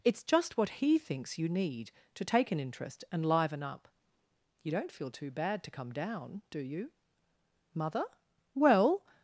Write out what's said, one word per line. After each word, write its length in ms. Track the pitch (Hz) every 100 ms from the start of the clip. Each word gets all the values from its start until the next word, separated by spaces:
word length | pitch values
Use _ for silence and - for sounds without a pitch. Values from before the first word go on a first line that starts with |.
It's 200 | 247 -
just 340 | - 320 330 -
what 120 | 208
he 280 | - 285 311
thinks 400 | - 135 123 -
you 100 | 165
need 440 | 180 185 117 110 _ _
to 100 | -
take 260 | 180 233 262
an 80 | 160
interest 440 | 131 - - - -
and 140 | 170
liven 360 | 160 165 156 147
up. 260 | 143 - - _ _ _ _ _ _ _
You 80 | 160
don't 200 | 165 339
feel 200 | - 131
too 200 | - 139
bad 320 | 135 170 208
to 80 | -
come 220 | - 123
down, 500 | 123 185 160 127 196 _
do 100 | 156
you?" 320 | 135 156 277 _ _ _ _ _ _ _ _
"Mother?" 300 | 160 156 220 440 _ _ _ _
"Well?" 500 | 269 294 202 226 392 _ _